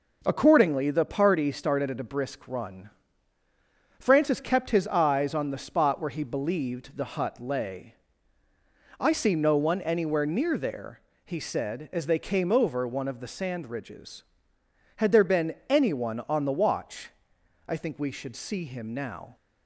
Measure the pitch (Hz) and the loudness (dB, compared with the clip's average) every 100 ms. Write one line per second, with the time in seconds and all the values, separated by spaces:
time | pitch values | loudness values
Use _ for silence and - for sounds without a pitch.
0 | _ _ - - 302 302 180 139 143 143 | _ _ -4 4 8 8 6 4 2 0
1 | 147 - 202 175 143 131 160 143 139 123 | 0 4 4 4 0 -2 0 0 0 -4
2 | 117 139 131 - - 127 98 95 104 _ | -6 -4 -4 -8 -8 -6 -6 -12 -20 _
3 | _ _ _ _ _ _ _ _ _ _ | _ _ _ _ _ _ _ _ _ _
4 | - 269 294 254 - 254 254 208 160 185 | 4 4 6 -2 0 -2 2 0 2 2
5 | 156 139 143 151 147 135 - 175 147 - | 2 2 0 -2 -4 -6 -4 0 2 0
6 | 151 135 135 139 143 185 127 123 - 139 | -6 -6 -6 -4 -2 -2 -4 -6 -10 -8
7 | 127 - 127 - 123 139 104 92 117 _ | -8 -4 -6 -6 -6 -4 -4 -8 -16 _
8 | _ _ _ _ _ _ _ _ _ - | _ _ _ _ _ _ _ _ _ -2
9 | 294 320 220 160 151 147 151 185 165 170 | -2 2 2 4 4 4 2 0 -2 -2
10 | 160 151 147 175 339 240 127 101 104 110 | 0 0 0 0 0 -2 -4 -6 -12 -16
11 | _ _ - 165 - 151 107 123 151 175 | _ _ -10 -8 -4 -4 -4 -6 -6 -6
12 | 147 165 - 196 175 240 202 123 123 131 | 0 -2 0 0 2 4 2 0 -2 -2
13 | 135 123 123 - 190 175 127 117 - - | -4 -6 -12 -6 -6 -6 -6 -8 -10 -18
14 | - - _ _ _ _ _ _ _ - | -16 -20 _ _ _ _ _ _ _ -2
15 | 220 220 180 185 160 - - 285 254 135 | 6 6 6 2 0 -6 0 2 4 0
16 | 117 113 - 151 139 143 202 95 - - | -2 -4 -2 -2 0 2 0 0 -6 -18
17 | - _ _ _ _ _ - 160 165 143 | -18 _ _ _ _ _ -8 -6 -6 -6
18 | 147 - 135 113 - 196 151 127 110 120 | -6 -6 -12 -12 -8 -6 -6 -8 -8 -6
19 | 135 95 87 120 _ _ | -8 -10 -14 -20 _ _